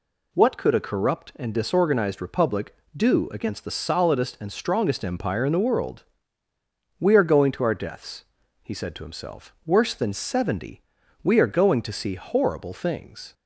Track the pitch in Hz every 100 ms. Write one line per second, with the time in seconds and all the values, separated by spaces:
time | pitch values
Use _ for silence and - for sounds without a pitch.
0 | _ _ _ 156 240 - 160 117 - 101
1 | 110 156 - - 120 110 104 180 170 127
2 | 101 92 87 - 156 104 - _ _ 147
3 | 233 165 87 104 220 202 - - - 160
4 | 175 131 123 - 104 - - 202 190 -
5 | 98 87 - 101 135 170 233 185 65 -
6 | _ _ _ _ _ _ _ _ _ _
7 | 175 214 165 147 139 - 120 101 90 80
8 | - - _ _ _ _ - 104 92 -
9 | 80 - - - - _ - 196 226 -
10 | 110 95 - 254 214 98 - - _ _
11 | _ _ 165 226 120 165 196 131 110 -
12 | 104 90 - 254 269 82 90 - 175 151
13 | - - - _